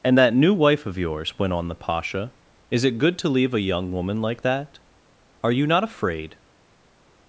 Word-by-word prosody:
'And 130 0 +5
that 130 -3 +7
new 150 +10 +6
wife 150 -5 +4
of 95 -4 -8
yours,' 80 0 -4
went 95 -3 -1
on 85 0 -3
the 85 - -7
Pasha. 95 +7 -5 0.4
'Is 120 0 +1
it 130 -4 +2
good 170 +7 +2
to 170 - -1
leave 130 -1 +2
a 110 - +1
young 90 -2 -2
woman 90 +4 -3
like 115 +1 -3
that? 135 +4 -3 0.6
Are 115 - +2
you 140 +4 +1
not 170 +4 +4
afraid?' 80 - -5
115 Hz, 200 wpm, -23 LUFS, 90-140 Hz, 0.6 s, that